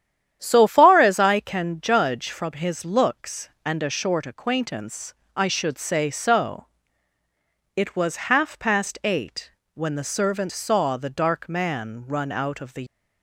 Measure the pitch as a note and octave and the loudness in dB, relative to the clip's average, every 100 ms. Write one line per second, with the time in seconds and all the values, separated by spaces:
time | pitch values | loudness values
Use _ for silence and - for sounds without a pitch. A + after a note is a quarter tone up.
0 | _ _ _ _ - A#3+ G#3+ - E4 F#4 | _ _ _ _ 4 6 8 10 10 10
1 | A3 F#3+ G3 G3+ - F#3+ E3+ E3 - A#3 | 6 6 2 2 -2 -4 -4 -4 0 2
2 | C#3+ A#2+ - - E3 D3 F3+ E3 E3+ D#3+ | 2 -2 -8 -8 -8 -6 -6 -6 -2 2
3 | D3+ - - - - _ D3+ D#3+ D3+ - | 2 -2 -14 -14 -16 _ -6 -4 -4 -4
4 | G3 E3+ C3+ - - B3+ A#3+ G#2+ G#2+ - | -2 -2 -4 -8 -4 -2 -4 -8 -10 -12
5 | - _ _ - F#3+ - E3 - - D#3+ | -16 _ _ -4 -2 -2 -4 -6 -4 -2
6 | D3+ - - A3+ A#2+ - _ _ _ _ | -2 -4 2 2 0 -8 _ _ _ _
7 | _ _ _ _ _ _ _ - G3 F#3 | _ _ _ _ _ _ _ -6 -4 -2
8 | E3+ - - C4 D#4 - A#3 G3+ G3 - | -2 -4 0 0 0 -4 0 0 -2 -6
9 | G#3+ F3 G2 - - _ _ - D#3+ C#3+ | -4 -2 -4 -12 -16 _ _ -8 -6 -4
10 | C#3 - G3 G3+ F#3 - - G#3+ D3 C3 | -6 -2 -2 -2 -6 -8 -2 0 0 -4
11 | C#3 C#3 E3 E3 - E3+ F3+ C3+ A2 A2+ | -6 -2 -2 -2 -6 -4 -4 -4 -8 -12
12 | B2 C#3+ C#3 A2 C#3 C#3+ C3 C3+ B2+ _ | -8 -6 -4 -4 -4 -6 -12 -12 -14 _
13 | _ _ | _ _